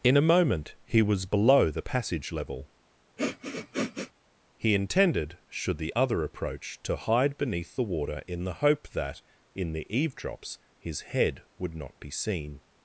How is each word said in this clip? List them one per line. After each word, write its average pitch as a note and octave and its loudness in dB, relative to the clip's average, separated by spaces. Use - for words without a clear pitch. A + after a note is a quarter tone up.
In C3 6
a D#3 6
moment D#3+ 4
he A2+ 4
was G2+ 2
below G#2 6
the D2+ -4
passage E2+ -4
level. C#2 -6
He G#2+ 2
intended, G2 0
should - -4
the D#2 -4
other A#2 0
approach, - -8
to E2 -2
hide B2+ 0
beneath F#2 -4
the A2+ 0
water D2+ -2
in F2 -4
the F2+ -4
hope D3 2
that C#2 -4
in F2 -2
the D#2+ -4
eavedrops A2+ -4
his - -8
head E2+ 0
would F2 -4
not D2+ -10
be D2 -12
seen. D2 -6